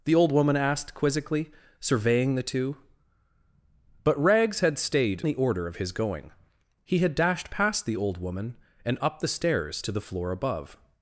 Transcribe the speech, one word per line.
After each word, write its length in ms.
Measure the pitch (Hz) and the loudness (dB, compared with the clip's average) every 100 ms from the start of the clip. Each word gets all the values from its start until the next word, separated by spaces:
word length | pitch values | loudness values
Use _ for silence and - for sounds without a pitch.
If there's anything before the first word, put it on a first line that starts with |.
the 120 | - | 4
old 160 | 160 165 | 4 6
woman 240 | 143 147 | 4 4
asked 380 | 143 139 143 - | 2 0 -2 -6
quizzically, 580 | - 147 147 - 151 160 - _ _ | -2 0 0 -2 -4 -4 -14 _ _
surveying 560 | - 123 113 120 131 | 0 2 4 4 4
the 80 | 131 | 0
two. 340 | 123 131 131 147 _ _ _ _ _ _ _ _ _ _ _ - | -2 -4 -4 -6 _ _ _ _ _ _ _ _ _ _ _ -2
But 180 | 151 147 | 0 4
Rags 400 | 160 220 226 202 | 4 4 4 2
had 180 | 170 147 | 0 0
stayed 460 | - 151 117 92 | -2 0 2 0
the 100 | 151 | -2
order 340 | 131 131 90 85 | 0 0 0 -4
of 80 | 85 | -4
his 160 | 90 | -6
going. 400 | 90 110 80 64 _ _ _ _ _ | -2 -4 -4 -10 _ _ _ _ _
He 160 | _ 165 | _ 0
had 140 | 180 | 2
dashed 360 | 143 170 175 - | 2 0 -2 -8
past 360 | - 202 208 - | -2 -2 -2 -4
the 100 | 107 | -2
old 220 | 101 90 | -2 -4
woman 400 | 90 90 113 120 _ _ | -6 -6 -8 -12 _ _
and 140 | 117 123 | -6 -2
up 180 | 151 - | -4 -4
the 80 | 156 | -6
stairs 540 | - 170 123 76 - | -2 -2 0 -4 -8
to 100 | - | -6
the 100 | 104 | -6
floor 300 | - 90 87 | -6 -6 -4
above. 460 | 92 135 90 71 - _ _ | -4 -4 -4 -8 -18 _ _